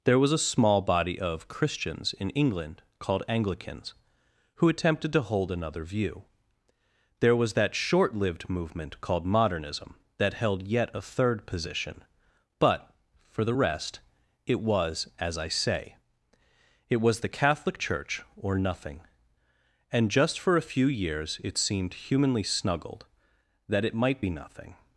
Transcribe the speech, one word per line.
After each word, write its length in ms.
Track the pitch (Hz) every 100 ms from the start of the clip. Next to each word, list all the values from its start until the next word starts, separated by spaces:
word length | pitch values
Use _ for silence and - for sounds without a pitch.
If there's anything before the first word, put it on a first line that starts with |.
There 160 | - 127
was 120 | 139
a 180 | 156 -
small 320 | - 107 101
body 380 | 95 87 85 90
of 280 | 90 82 -
Christians 640 | - 151 - - - -
in 180 | - 95
England 500 | - 143 90 78 87 _ _
called 240 | - 95 -
Anglicans, 680 | 113 101 87 - 73 - - _ _ _ _ _
who 120 | - 165
attempted 460 | 160 170 156 160
to 80 | 156
hold 300 | 104 104 92
another 320 | 87 80 82
view; 400 | 80 104 98 - - _ _ _ _ _ _ _ _ _
there 160 | 120
was 180 | 120 117
that 220 | 113 101
short 400 | - - 175 190
lived 340 | 104 98 82 -
movement 500 | 90 82 82 76 -
called 280 | - 87 87
Modernism, 680 | 107 110 85 73 73 - - _ -
that 240 | 101 -
held 260 | 113 95 95
yet 220 | 117 113
a 80 | 101
third 420 | - - 123 110
position. 580 | - 90 80 - - - - _ _ _ _ _
But, 340 | 143 82 - _ _ _ _
for 160 | -
the 80 | 110
rest, 480 | 127 101 76 - - _ _ _ _ -
it 160 | 113
was 460 | 110 101 82 80 - -
as 180 | 85 80
I 120 | 80
say. 460 | - - 101 - _ _ _ _ _ _ _ _ _ _
"It 140 | 120
was 180 | 117 110
the 160 | - -
Catholic 400 | 143 147 - -
Church 460 | - 78 - - - -
or 200 | 98 95
nothing. 440 | 95 87 78 71 - _ _ _ _ _ _ _ _
And 240 | 120 110 135
just 240 | 160 -
for 160 | - 170
a 160 | -
few 160 | 131 135
years 540 | 123 85 76 76 -
it 140 | 104 -
seemed 500 | - 101 90 - -
humanly 360 | 135 139 120
snuggled 600 | 92 - 98 82 - - - _ _ _ _ _ -
that 160 | 101
it 180 | 107 113
might 200 | 127 135
be 100 | 95
nothing. 460 | 78 64 - - - _